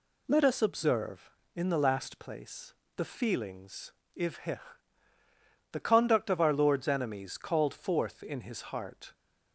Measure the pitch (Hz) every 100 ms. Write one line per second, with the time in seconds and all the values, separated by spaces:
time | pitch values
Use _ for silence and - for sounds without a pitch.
0 | _ _ - 302 285 - 214 - 156 120
1 | 101 95 - _ _ - 180 165 139 131
2 | - - - 113 120 - - _ _ -
3 | 165 - 233 160 101 92 95 - - _
4 | _ - 175 - 170 131 - - _ _
5 | _ _ _ _ _ _ _ 147 - 226
6 | 240 226 - 165 156 143 147 139 139 139
7 | 120 101 98 - - 160 147 - - 165
8 | 110 - - 139 101 117 - 127 98 -
9 | - _ _ _ _